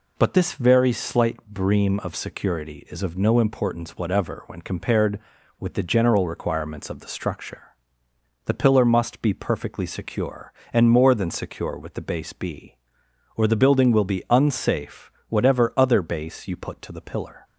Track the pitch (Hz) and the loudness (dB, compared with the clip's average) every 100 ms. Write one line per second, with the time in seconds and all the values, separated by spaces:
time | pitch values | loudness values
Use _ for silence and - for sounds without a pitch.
0 | _ _ 113 185 170 - 123 127 127 117 | _ _ 2 4 0 2 4 6 4 0
1 | - 120 117 - - 98 95 104 101 98 | -2 0 0 -2 -12 -2 2 4 2 0
2 | 90 - 98 - 98 82 76 76 - 85 | -4 -8 -10 -4 -2 -2 -6 -14 -14 -6
3 | 92 87 104 117 107 - 101 85 85 - | -6 0 2 2 2 -2 -6 -4 -12 -8
4 | 87 98 80 - - 90 - 92 - 113 | -2 -2 -2 -10 -12 -16 -8 -6 0 2
5 | 107 101 _ _ _ _ 95 - 90 117 | 2 -2 _ _ _ _ -6 -4 0 2
6 | 117 107 90 82 87 80 78 76 - 73 | 4 2 0 -4 -4 -4 -4 -8 -10 -14
7 | - - - 95 - - - _ _ _ | -12 -6 -6 -6 -14 -16 -20 _ _ _
8 | _ _ _ _ - 113 139 135 120 117 | _ _ _ _ -8 0 2 4 4 2
9 | 120 - 110 92 - 110 98 - 90 - | 0 -4 -2 -2 -4 -4 -4 -6 -6 -6
10 | - - 82 - - _ - 120 117 123 | -8 -6 -6 -8 -18 _ -4 2 4 6
11 | 131 120 87 - - - 80 73 80 - | 6 4 -2 -4 -10 -6 -6 -6 -10 -10
12 | 82 85 80 - 90 76 - _ _ _ | -6 -6 -6 -8 -8 -8 -16 _ _ _
13 | _ _ _ - 110 107 135 131 127 110 | _ _ _ -2 0 4 4 6 4 4
14 | 95 95 - 123 147 - - 80 73 - | 2 -2 2 2 4 0 -2 -2 -6 -18
15 | - _ _ 110 127 123 117 - 127 113 | -20 _ _ 0 2 2 2 2 2 2
16 | 82 82 78 - - 90 - - - 85 | 0 -6 -6 -10 -10 -8 -8 -12 -14 -14
17 | - 110 95 - _ | -8 -8 -8 -16 _